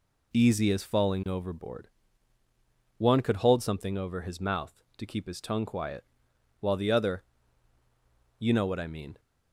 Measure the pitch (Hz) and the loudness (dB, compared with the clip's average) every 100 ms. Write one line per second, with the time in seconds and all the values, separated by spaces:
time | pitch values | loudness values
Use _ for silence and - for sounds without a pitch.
0 | _ _ _ 117 120 107 107 98 - 104 | _ _ _ 4 4 4 2 0 0 0
1 | 101 95 95 92 90 80 - 60 - _ | 2 0 -2 -4 -6 -10 -10 -12 -16 _
2 | _ _ _ _ _ _ _ _ _ _ | _ _ _ _ _ _ _ _ _ _
3 | 117 131 127 101 120 123 - 101 98 98 | 4 4 2 4 6 6 2 -2 -4 -4
4 | 92 90 90 87 95 92 73 _ _ - | -4 -6 -8 -4 -2 -2 -6 _ _ -16
5 | 110 107 95 90 - 110 107 92 76 69 | -8 -8 -8 -12 -6 -4 -4 -6 -8 -10
6 | _ _ _ _ _ _ 104 95 101 117 | _ _ _ _ _ _ -2 0 2 2
7 | 104 92 _ _ _ _ _ _ _ _ | 0 -4 _ _ _ _ _ _ _ _
8 | _ _ _ _ 110 113 95 90 85 80 | _ _ _ _ 2 2 2 -2 -6 -10
9 | 71 95 _ _ _ | -14 -18 _ _ _